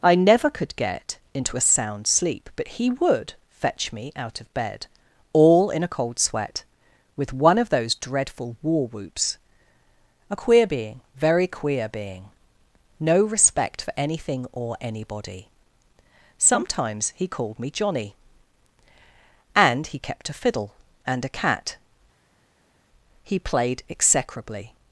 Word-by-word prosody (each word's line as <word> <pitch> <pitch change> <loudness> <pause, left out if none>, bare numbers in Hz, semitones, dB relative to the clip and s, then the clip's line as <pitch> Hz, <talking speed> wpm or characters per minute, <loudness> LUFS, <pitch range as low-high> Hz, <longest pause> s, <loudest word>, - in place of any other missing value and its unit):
I 175 0 +7
never 215 +10 +6
could - - -7
get - - -5 0.2
into 130 -3 -4
a 125 - -4
sound 105 -1 +3
sleep 175 -3 +2
but 475 -1 -6
he 250 - -2
would 350 - 0 0.3
fetch - - -3
me - - -11
out - - -9
of - - -23
bed, - - -6 0.4
all 165 +5 +7
in 160 - -2
a - - -1
cold 120 -8 -6
sweat, - - -1 0.5
with 140 -1 -6
one 160 - +5
of 240 -2 0
those 115 -1 +1
dreadful 125 -3 -6
war 155 -4 0
whoops. 105 -3 -3 0.9
A - - -3
queer 235 +1 +5
being 120 -3 -7 0.2
very 165 +5 +2
queer 140 -10 -4
being; 100 -2 -12 0.7
no 165 +6 +4
respect 220 -1 +4
for - - -8
anything 140 -3 -5
or 120 -1 -7
anybody. 110 -5 -11 0.9
Sometimes 105 0 +3
he 185 - -3
called 115 -9 -8
me 125 +3 -7
"Johnny." 150 - -4 1.4
And 140 +6 +5
he 145 - -10
kept 150 +5 -9
a 150 - -11
fiddle, 210 - -3 0.3
and 130 0 -3
a 135 - -9
cat. - - -1 1.5
He 195 -2 -3
played 125 -5 -2
execrably. 110 0 +1
135 Hz, 135 wpm, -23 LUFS, 115-175 Hz, 1.5 s, I